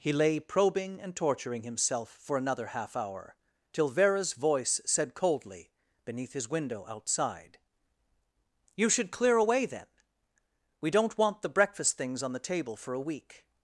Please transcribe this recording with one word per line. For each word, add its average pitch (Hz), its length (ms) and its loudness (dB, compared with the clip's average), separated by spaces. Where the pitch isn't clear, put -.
He 147 100 0
lay 151 280 4
probing 190 600 0
and 185 160 -10
torturing 127 460 -2
himself 117 480 -2
for - 260 -6
another 131 380 -2
half 110 220 -6
hour, 101 400 -6
till 151 160 2
Vera's 196 420 4
voice 135 540 0
said 147 280 0
coldly, 113 580 -2
beneath 120 260 -8
his 127 160 -6
window 120 400 -4
outside: 107 680 -4
"You 220 120 4
should 208 240 0
clear 240 240 4
away, 226 300 4
then. 117 220 -12
We 156 100 0
don't 220 280 2
want 214 240 2
the 170 80 -4
breakfast 190 480 2
things 127 240 -4
on 131 100 -4
the 127 80 -6
table 131 380 -4
for 127 160 -8
a 131 60 -4
week." 143 460 -10